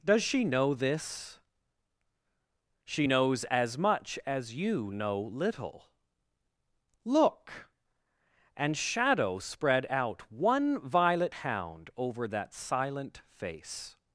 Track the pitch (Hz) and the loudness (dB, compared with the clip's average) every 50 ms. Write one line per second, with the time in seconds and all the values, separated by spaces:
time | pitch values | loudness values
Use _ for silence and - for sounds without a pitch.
0 | - 196 208 226 214 - - 262 233 170 127 131 135 143 143 120 135 131 147 160 | 4 4 4 4 4 2 0 0 2 2 4 4 4 4 2 2 2 0 0 0
1 | - - - - - - - - _ _ _ _ _ _ _ _ _ _ _ _ | -4 -8 -10 -10 -12 -14 -18 -20 _ _ _ _ _ _ _ _ _ _ _ _
2 | _ _ _ _ _ _ _ _ _ _ _ _ _ _ _ _ _ - - - | _ _ _ _ _ _ _ _ _ _ _ _ _ _ _ _ _ -6 0 0
3 | 147 135 131 131 131 131 135 117 - - 127 123 123 117 117 135 180 208 202 - | 2 4 6 4 4 4 2 0 -2 0 0 0 0 0 -2 0 0 2 0 0
4 | - - - - - 139 135 135 123 113 113 135 185 220 220 139 107 98 101 101 | -2 -10 -12 -8 -6 -4 -4 -4 -6 -8 -8 -4 -2 -2 -2 -2 -2 -4 -4 -2
5 | 104 104 101 98 104 113 104 131 170 214 226 - 110 80 - - - _ _ _ | -2 -2 -2 -2 -4 -6 -6 -4 -4 -4 -4 -4 -10 -10 -10 -14 -20 _ _ _
6 | _ _ _ _ _ _ _ _ _ _ _ _ _ _ _ _ _ _ _ _ | _ _ _ _ _ _ _ _ _ _ _ _ _ _ _ _ _ _ _ _
7 | _ 220 262 311 302 - - _ _ - - - - _ _ _ _ _ _ _ | _ 2 4 6 6 4 2 _ _ -16 -16 -16 -16 _ _ _ _ _ _ _
8 | _ _ _ _ _ _ _ _ _ _ _ - 143 147 143 143 - - - 226 | _ _ _ _ _ _ _ _ _ _ _ -2 -2 0 0 -2 -4 -4 0 0
9 | 247 277 269 170 117 95 92 95 - - - _ - 143 131 131 127 - 131 135 | 2 4 4 4 2 0 -2 -4 -8 -10 -6 _ 2 4 4 4 2 0 -2 -2
10 | 127 113 95 - - _ 110 113 165 220 254 277 285 294 285 - 131 131 143 175 | -2 -2 -4 -8 -14 _ -6 0 2 2 4 4 2 0 0 -2 -4 2 2 4
11 | 175 175 175 170 175 165 - - - 143 113 101 87 82 80 80 80 - _ - | 6 6 4 2 0 -2 -4 -6 -4 -4 -2 -2 -4 -6 -10 -14 -16 -14 _ -4
12 | 127 127 113 120 120 107 104 104 95 - - - - - 143 127 131 139 139 139 | -4 -4 -2 -4 -4 -2 -2 -4 -4 -6 -10 -14 -4 -2 -2 0 0 -2 -4 -6
13 | 135 - - - _ _ _ _ 107 90 80 78 - - - - - - - _ | -8 -10 -12 -18 _ _ _ _ -8 -8 -8 -10 -12 -14 -14 -12 -14 -16 -18 _
14 | _ _ | _ _